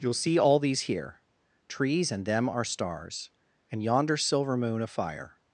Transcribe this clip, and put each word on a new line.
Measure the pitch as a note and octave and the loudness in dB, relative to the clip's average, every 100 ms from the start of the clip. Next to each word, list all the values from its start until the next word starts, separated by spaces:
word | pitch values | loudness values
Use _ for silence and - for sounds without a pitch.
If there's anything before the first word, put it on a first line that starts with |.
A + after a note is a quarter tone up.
You'll | B2+ | 0
see | A#2+ E3 E3 | 0 2 4
all | C#3+ D3 | 6 6
these | C#3+ C3 | 4 -2
here | - F#2 C2+ - _ _ _ _ _ | -2 -4 -4 -16 _ _ _ _ _
trees | - C#3 D#3+ E3+ | -2 0 0 0
and | G2 | -2
them | G2 A2 B2 | 0 2 2
'are | A#2+ | -2
stars, | A2+ - F#2+ D#2+ E2+ - - _ _ _ _ | -4 -4 -4 -4 -10 -14 -14 _ _ _ _
and | A2+ | -4
yonder | G#2+ B2 D3+ D3+ | 2 2 2 0
silver | - C#3+ C#3 B2+ | 0 0 0 0
moon | A#2 A2+ | 0 -2
afire! | A2 - F2 D2+ C#2 _ _ | -4 -4 -4 -6 -14 _ _